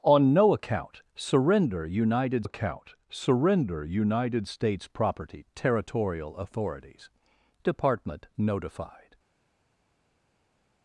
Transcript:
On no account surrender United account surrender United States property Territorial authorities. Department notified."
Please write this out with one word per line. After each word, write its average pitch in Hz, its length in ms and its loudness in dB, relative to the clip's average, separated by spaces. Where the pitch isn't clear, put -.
On 143 300 6
no 202 180 6
account - 520 -4
surrender 139 720 2
United 113 580 0
account - 560 -8
surrender 127 760 0
United 107 640 0
States 104 400 -4
property 90 640 -6
Territorial 95 840 -4
authorities. 98 720 -10
Department 131 640 -4
notified." - 800 -6